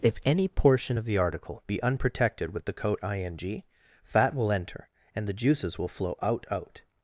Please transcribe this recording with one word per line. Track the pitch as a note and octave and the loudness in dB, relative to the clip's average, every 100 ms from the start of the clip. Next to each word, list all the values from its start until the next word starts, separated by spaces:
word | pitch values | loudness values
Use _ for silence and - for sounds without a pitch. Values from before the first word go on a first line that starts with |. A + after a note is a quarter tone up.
If | - - | 2 2
any | - E3+ F#3+ | 0 2 2
portion | - C#3+ C3 - A#2+ | 4 6 6 2 -4
of | |
the | A2+ G2+ | 0 2
article | F2 D#2+ - D2+ - | 2 -2 -10 -12 -6
be | G#2 | -2
unprotected | A#2+ C3 B2+ - A#2 - E2 | 0 0 -2 2 0 0 -6
with | G2+ | -4
the | - | -6
coat | - G#2+ G#2 | -4 -2 -2
ing, | F#2+ G2+ F2+ E2 F2+ A2 _ _ _ _ | -4 -4 -6 -6 -8 -8 _ _ _ _
fat | - A2+ B2+ | 0 4 4
will | C#3+ G#2+ | 2 0
enter | G2+ F2 - - _ _ | 0 -2 -14 -18 _ _
and | G#2 G#2 | -6 -4
the | |
juices | G2+ A#2+ D3+ F2+ - | 0 0 2 -2 -6
will | F2+ | -8
flow | - F2+ - | -4 -6 -2
out | G#2 A2 - | -2 -2 -4
out. | F#2+ - - _ _ | -6 -6 -20 _ _